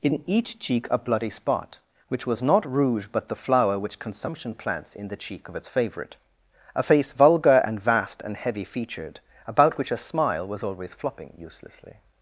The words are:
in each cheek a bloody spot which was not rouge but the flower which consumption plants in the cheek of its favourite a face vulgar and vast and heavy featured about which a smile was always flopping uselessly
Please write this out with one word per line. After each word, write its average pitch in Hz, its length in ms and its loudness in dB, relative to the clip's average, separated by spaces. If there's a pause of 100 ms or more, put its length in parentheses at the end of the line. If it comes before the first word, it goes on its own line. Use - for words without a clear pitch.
in 147 240 0
each 220 320 -2
cheek 120 320 -2
a 120 80 2
bloody 113 320 -2
spot - 500 -4 (280)
which - 180 -6
was 120 160 -2
not 165 240 4
rouge 127 480 0
but - 160 -2
the 110 80 -4
flower 117 420 2
which 101 220 -6
consumption 110 540 -8
plants - 420 -8
in 101 140 -10
the 101 60 -6
cheek - 320 -12
of 85 80 -14
its 82 120 -8
favourite 110 480 -4 (580)
a 131 80 -2
face 147 320 2
vulgar 143 540 6
and 110 140 -4
vast 107 420 0
and 107 140 -8
heavy 104 280 -4
featured - 560 -10 (260)
about 143 300 4
which - 160 -4
a 113 60 -2
smile 107 480 -2
was 101 160 -8
always 92 320 -6
flopping - 440 -10
uselessly - 560 -18 (280)